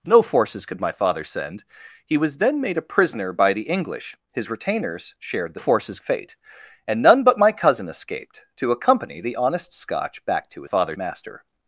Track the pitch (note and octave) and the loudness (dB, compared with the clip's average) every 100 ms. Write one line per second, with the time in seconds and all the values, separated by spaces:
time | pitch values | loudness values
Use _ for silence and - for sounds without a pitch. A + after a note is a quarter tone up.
0 | E3 A#3 G#3+ C3 G#2+ G2+ - F2+ F2+ - | 6 4 6 2 2 -4 -8 -4 -4 0
1 | F#2+ D#2+ D#2 - D2 E2+ _ - - - | 0 0 -6 -8 -8 -12 _ -20 -20 -20
2 | _ D3+ D#3 C#3 G#3+ D4 B3 E3+ - - | _ 0 0 0 -2 0 -4 -4 -2 0
3 | F#3 A#2 F#2 F2+ G2 G2 G#2 F#3+ G2+ C2+ | 2 0 -6 2 2 2 -2 -4 -4 -8
4 | - - _ - G2+ A2+ - A3 G2 E2+ | -10 -18 _ -8 -6 -6 -4 -4 -4 -6
5 | - _ - G#2+ E2+ D#2 - A2 - F#2+ | -12 _ -8 -6 -6 -6 2 2 0 -8
6 | - C3 - - _ - - _ - A2 | -4 -6 -6 -20 _ -20 -20 _ -4 4
7 | D3 B3+ B3 G#3+ G#3 G#3+ E3 A#2+ F2 D#2 | 6 8 6 6 2 4 2 2 -4 -10
8 | - C#2+ - - _ - B2 A#2+ - C4 | -8 -10 -10 -20 _ -4 0 2 4 2
9 | - D2 A2+ B2 B2+ E3+ - - - D2 | 0 -8 -8 -2 -2 -2 -6 -8 -6 -4
10 | D2 - - E2+ _ - C#2 F#2+ E2 D#2+ | -6 -8 -4 -4 _ -16 -2 0 0 -4
11 | F2+ - - - _ _ | -8 -8 -14 -18 _ _